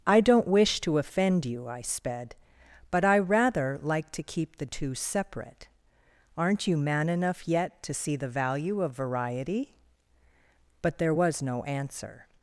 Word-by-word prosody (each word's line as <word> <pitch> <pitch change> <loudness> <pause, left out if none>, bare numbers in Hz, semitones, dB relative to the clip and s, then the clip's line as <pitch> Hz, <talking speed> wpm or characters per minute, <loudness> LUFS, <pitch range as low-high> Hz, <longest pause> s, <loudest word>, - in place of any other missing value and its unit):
"I 200 +3 +9
don't 235 -2 +6
wish 205 +3 +5
to 160 -4 +1
offend 180 +4 +1
you," 120 0 -7
I 120 +1 -9
sped, 120 -1 -5 0.5
"but 180 +2 +2
I 200 +1 +7
rather 195 - +2
like 155 +1 -2
to 165 - -6
keep 160 +1 -6
the 145 - -6
two 135 +1 -7
separate. 195 - -5 0.7
Aren't 185 +6 +1
you 180 - +3
man 150 +1 +1
enough 180 +1 -1
yet 170 +2 -1
to 150 - -6
see 150 +1 -2
the 140 -1 -5
value 140 +10 -2
of 165 -7 -2
variety?" 130 - -4 1.1
But 170 - -1
there 165 -2 +2
was 160 -3 +2
no 125 -2 -3
answer. 140 -1 -8
160 Hz, 160 wpm, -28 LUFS, 135-185 Hz, 1.1 s, I